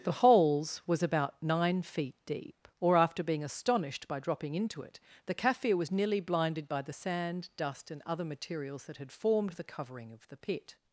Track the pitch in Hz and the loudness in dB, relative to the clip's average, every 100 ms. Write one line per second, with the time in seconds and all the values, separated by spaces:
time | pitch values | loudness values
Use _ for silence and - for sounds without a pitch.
0 | - - 247 226 156 147 156 - - 170 | -2 4 8 8 8 4 -2 -8 -2 0
1 | 170 160 143 _ 160 165 175 180 170 - | 2 2 0 _ -2 2 2 0 -2 -4
2 | 135 - - 151 - - - _ 175 175 | -6 -8 -8 -8 -8 -18 -20 _ 4 6
3 | 165 - 165 156 147 - - 240 139 - | 4 2 -2 -2 -4 -2 2 2 0 -8
4 | - 139 151 151 147 160 220 - - - | -6 -6 -4 -4 -4 -4 -4 -6 -12 -16
5 | _ - - 175 247 254 247 180 165 190 | _ -14 -8 0 0 2 2 2 2 0
6 | 208 202 175 170 160 160 147 143 135 - | 0 -2 0 0 2 -2 -4 -6 -6 -8
7 | 190 175 170 180 170 - 147 139 - 147 | -4 -4 -4 -6 -10 -6 -6 -6 -14 -12
8 | - 165 165 147 - 165 139 139 - 143 | -6 -6 -4 -8 -8 -8 -6 -10 -12 -14
9 | 135 - 220 214 208 170 - - 127 127 | -14 -4 0 2 0 -6 -12 -10 -10 -10
10 | 113 113 _ 139 - 170 - - _ | -14 -18 _ -12 -6 -6 -6 -20 _